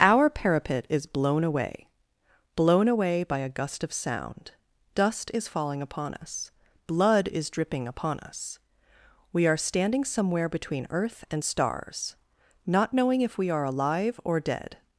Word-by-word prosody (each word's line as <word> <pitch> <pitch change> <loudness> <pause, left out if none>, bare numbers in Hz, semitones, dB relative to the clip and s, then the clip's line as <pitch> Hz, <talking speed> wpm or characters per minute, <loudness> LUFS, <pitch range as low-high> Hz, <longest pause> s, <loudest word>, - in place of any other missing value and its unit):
Our 245 +10 +9
parapet 150 - 0
is 155 -2 0
blown 145 0 +1
away, 155 -3 -2 0.7
Blown 170 +6 +6
away 185 -7 +2
by 145 -5 -2
a 135 -1 -3
gust 135 +2 -5
of - - -4
sound, 65 -2 -5 0.5
Dust 200 +3 +2
is 230 -1 -2
falling 145 -3 -3
upon 145 +1 -6
us, 165 - -8 0.4
blood 195 +4 +5
is 155 -1 -3
dripping 155 -6 -3
upon 125 - -4
us, - - -9 0.7
We 170 -1 +3
are 160 -1 +5
standing 200 - +1
somewhere 190 - 0
between 150 -6 -5
earth 200 +8 -3
and 155 -1 -3
stars, - - -2 0.5
Not 200 +7 +3
knowing 255 0 +4
if 235 -3 0
we 185 -2 0
are 150 -3 0
alive 150 - 0
or 165 -2 +1
dead. 150 - -5
165 Hz, 150 wpm, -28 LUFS, 150-205 Hz, 0.7 s, Our